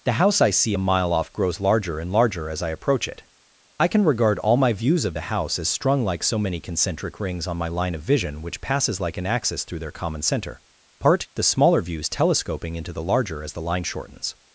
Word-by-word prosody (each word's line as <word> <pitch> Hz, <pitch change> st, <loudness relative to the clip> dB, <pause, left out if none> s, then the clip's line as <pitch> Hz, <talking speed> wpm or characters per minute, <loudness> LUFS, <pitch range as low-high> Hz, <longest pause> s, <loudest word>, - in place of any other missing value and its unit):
The 125 Hz, -, +1 dB
house 200 Hz, -, +4 dB
I -, -, +7 dB
see 110 Hz, -, +4 dB
a 100 Hz, -, 0 dB
mile 95 Hz, -2 st, +1 dB
off 80 Hz, -, -1 dB
grows 90 Hz, -2 st, -1 dB
larger 100 Hz, -5 st, +1 dB
and 85 Hz, +3 st, -6 dB
larger 105 Hz, -9 st, +2 dB
as 80 Hz, +2 st, -5 dB
I 85 Hz, -, -2 dB
approach 120 Hz, -, -1 dB
it. -, -, -13 dB, 0.6 s
I 175 Hz, -, +5 dB
can 210 Hz, 0 st, +3 dB
regard 115 Hz, -8 st, +3 dB
all 110 Hz, +3 st, +3 dB
my 130 Hz, -3 st, +4 dB
views 135 Hz, -, +1 dB
of 90 Hz, -5 st, -3 dB
the 80 Hz, -, -5 dB
house -, -, -1 dB
as -, -, 0 dB
strung 135 Hz, -2 st, +1 dB
like 90 Hz, -5 st, -3 dB
so 110 Hz, -, +2 dB
many 95 Hz, -5 st, -2 dB
concentric 85 Hz, 0 st, -2 dB
rings 90 Hz, -4 st, -4 dB
on 85 Hz, -, -4 dB
my 85 Hz, -1 st, -3 dB
line 90 Hz, +1 st, -2 dB
of 80 Hz, -, -7 dB
vision 80 Hz, -, 0 dB
which 85 Hz, 0 st, -7 dB
passes 135 Hz, -8 st, 0 dB
like 85 Hz, -3 st, -3 dB
an 90 Hz, -, -5 dB
axis 115 Hz, +3 st, 0 dB
through -, -, -8 dB
their -, -, -9 dB
common 80 Hz, -2 st, -6 dB
center -, -, -1 dB, 0.4 s
part; -, -, +3 dB
the -, -, -3 dB
smaller -, -, +5 dB
views 80 Hz, -3 st, -4 dB
telescoping 85 Hz, 0 st, 0 dB
into 85 Hz, +2 st, -8 dB
the 80 Hz, -, -7 dB
larger 95 Hz, -5 st, -1 dB
as 75 Hz, -, -8 dB
the 85 Hz, -, -7 dB
line 85 Hz, +2 st, -2 dB
shortens. -, -, -6 dB
90 Hz, 235 wpm, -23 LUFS, 85-115 Hz, 0.6 s, I